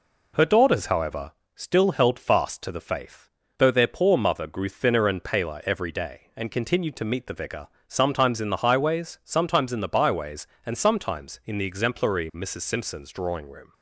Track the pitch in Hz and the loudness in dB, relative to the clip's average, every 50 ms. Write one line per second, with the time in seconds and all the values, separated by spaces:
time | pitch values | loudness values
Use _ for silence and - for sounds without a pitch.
0 | _ _ _ _ _ _ - - 160 160 214 226 254 269 208 107 - - 95 85 | _ _ _ _ _ _ 2 2 4 6 6 6 6 6 4 0 0 0 0 0
1 | 80 76 73 73 69 73 _ _ _ _ _ - - - - 180 190 196 156 - | 0 -2 -4 -6 -10 -10 _ _ _ _ _ -18 -6 0 2 4 4 4 4 4
2 | 131 120 123 - - - 113 90 71 - - - - - 87 85 - - - 73 | 4 2 2 0 2 2 4 4 2 0 -8 -10 -10 -8 -8 -10 -6 -4 -6 -6
3 | 64 - - - _ _ _ _ _ _ _ _ 135 131 117 127 120 - - - | -6 -14 -20 -20 _ _ _ _ _ _ _ _ 4 4 6 4 2 2 2 2
4 | 175 196 190 139 104 92 80 - 80 78 80 95 98 98 - - - 123 120 117 | 4 4 4 4 4 2 0 0 -4 -8 -4 -4 -4 -4 -4 0 0 2 4 4
5 | 107 101 95 92 _ - - 104 90 80 76 76 - 101 98 87 92 85 80 92 | 4 2 0 0 _ -2 -2 0 -2 -2 -6 -6 -4 -4 -4 -2 -4 -6 -4 -6
6 | 85 73 - - _ _ _ - 113 110 - 123 117 - 175 185 175 156 - - | -6 -6 -10 -16 _ _ _ -8 -8 -4 -4 -4 -2 0 -2 -2 -2 -4 -6 -6
7 | 113 107 120 131 - - 87 - 80 69 - 76 73 _ _ _ _ _ - - | -4 -4 -4 -4 -6 -10 -8 -8 -8 -10 -10 -12 -14 _ _ _ _ _ 0 2
8 | 131 143 135 - 131 123 120 107 110 104 98 - - 120 123 135 143 156 165 170 | 2 2 4 2 2 2 2 -2 -2 -4 -2 0 2 2 2 2 2 0 -2 -4
9 | 170 - - _ _ - - 160 175 165 - 156 135 120 123 110 101 85 - 113 | -6 -10 -16 _ _ -4 -2 -2 0 2 0 0 0 0 -4 -4 -4 0 2 2
10 | 143 143 101 82 73 73 76 76 - _ _ _ _ 117 117 - - 208 226 202 | 2 2 2 -2 -4 -8 -10 -12 -14 _ _ _ _ -8 -6 2 2 2 2 2
11 | - - 85 76 69 71 - - _ - 107 101 98 95 90 95 110 123 - - | -2 -4 -6 -6 -10 -16 -18 -16 _ -8 -4 -4 -4 -4 -4 -2 -2 -2 0 0
12 | - 110 98 87 82 80 - 85 95 - - 90 - - - 120 113 - - 78 | -2 0 0 -2 -2 -4 -6 -8 -10 -8 -8 -10 -6 -4 -4 -4 -4 -6 -10 -12
13 | 71 80 - - 90 87 87 82 73 71 69 69 - _ _ _ | -14 -12 -8 -4 -4 -4 -4 -4 -8 -12 -16 -18 -20 _ _ _